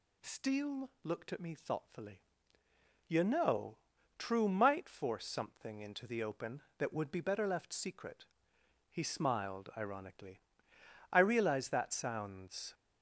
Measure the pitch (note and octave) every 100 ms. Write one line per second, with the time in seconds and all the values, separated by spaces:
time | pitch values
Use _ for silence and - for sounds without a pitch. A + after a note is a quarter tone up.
0 | _ _ - - C4+ C4+ C#4+ C4+ C4 _
1 | D#3 E3+ - - E3+ D#3+ - A#2+ _ -
2 | G#2 F#2+ _ _ _ _ _ _ _ _
3 | _ D#3+ F#3+ D#4 C#4 G#2+ G#2+ - _ _
4 | _ - - A#3 G#3 F#3+ B3+ D4+ - -
5 | C3+ G#2 - - G#2+ - A2+ G#2+ G#2 G2+
6 | A#2 A#2 A2 - A2+ C#3 - _ C#3+ D3+
7 | C#3+ F3 E3+ G3+ G#3 F3 - - G3 -
8 | - - - _ _ _ _ _ _ -
9 | D#3+ - C#3+ A2+ G2 F#2+ G2 - G#2 G2
10 | F#2+ - G2 F#2+ _ _ _ - - -
11 | - F3+ G3 A#3 F#3+ C3+ B2+ C3 - -
12 | C3 A2+ G2+ F#2+ F#2+ - - - _ _